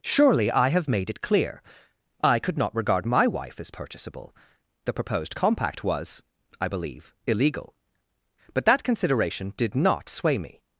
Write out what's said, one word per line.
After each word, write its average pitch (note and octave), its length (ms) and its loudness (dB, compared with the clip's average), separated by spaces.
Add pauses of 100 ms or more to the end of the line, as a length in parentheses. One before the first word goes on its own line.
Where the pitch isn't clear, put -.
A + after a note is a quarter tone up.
"Surely F#3 500 4
I B2+ 180 4
have E3 180 0
made G2+ 220 0
it - 120 -8
clear. D#3+ 400 0 (600)
I B2+ 160 4
could - 180 -2
not A#2 180 -2
regard G2+ 300 0
my B2+ 220 2
wife C2+ 320 -4
as E2+ 120 -10
purchasable. - 680 -10 (500)
The A#2 80 -2
proposed F2+ 440 -4
compact F#3 480 0
was, E2 380 -2 (400)
I F#2+ 80 -2
believe, D#2+ 440 -6 (140)
illegal. A#2+ 480 -2 (800)
But C3 120 -2
that B3+ 180 4
consideration A2+ 760 0
did A2+ 180 0
not D3 340 0
sway D3+ 280 0
me. - 240 -10 (180)